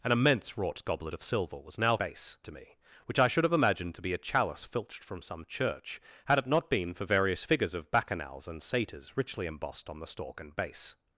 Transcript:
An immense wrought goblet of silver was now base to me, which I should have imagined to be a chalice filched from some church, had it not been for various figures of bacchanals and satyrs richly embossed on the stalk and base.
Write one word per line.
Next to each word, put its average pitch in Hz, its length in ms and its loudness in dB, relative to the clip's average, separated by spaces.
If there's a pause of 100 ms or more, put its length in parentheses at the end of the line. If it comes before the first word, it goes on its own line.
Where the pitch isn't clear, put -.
An 123 80 2
immense 120 460 4
wrought 92 260 -2
goblet 80 300 -2
of 82 120 -8
silver 90 340 -2
was 73 200 -12
now 113 200 4
base - 480 -6
to - 80 -10
me, 67 240 -18 (300)
which 120 120 0
I 127 80 8
should 160 180 4
have 165 80 4
imagined 98 440 4
to - 60 -12
be 92 100 0
a 87 60 0
chalice 101 440 0
filched - 400 -6
from 90 180 -10
some 82 240 -10
church, - 560 -4 (260)
had 143 120 4
it 131 80 -2
not 151 240 2
been 87 240 0
for 101 100 -6
various 98 380 4
figures 117 320 2
of 82 160 -8
bacchanals 76 560 -2
and 82 160 -8
satyrs 92 540 -4
richly 110 300 -4
embossed 76 420 -6
on 78 100 -8
the 78 80 -10
stalk - 320 -10
and 76 160 -14
base. - 400 -6 (240)